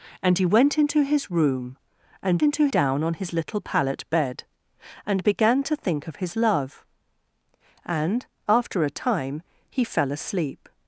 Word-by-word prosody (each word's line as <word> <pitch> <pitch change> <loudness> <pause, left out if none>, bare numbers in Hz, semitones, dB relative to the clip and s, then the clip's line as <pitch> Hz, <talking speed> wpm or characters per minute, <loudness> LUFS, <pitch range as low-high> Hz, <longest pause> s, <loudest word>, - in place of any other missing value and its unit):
And 180 -1 +3
he 185 - +2
went 255 - +4
into 295 0 +4
his 285 -5 0
room, 135 -6 0 0.4
and 185 - +1
into 295 0 +4
down 145 - +1
on 165 +1 -1
his 175 +1 -6
little 170 +6 -2
pallet 135 -1 -1
bed, 150 -6 -1 0.6
and 195 -2 0
began 220 +6 +3
to 305 - 0
think 170 - -3
of 160 - -9
his 180 +2 -5
love; 155 - 0 1.0
and, 175 +9 -1 0.2
after 210 -5 +2
a 145 - 0
time, 155 - -2 0.3
he 255 - 0
fell 145 - -1
asleep. 150 0 -4
180 Hz, 155 wpm, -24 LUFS, 150-235 Hz, 1.0 s, went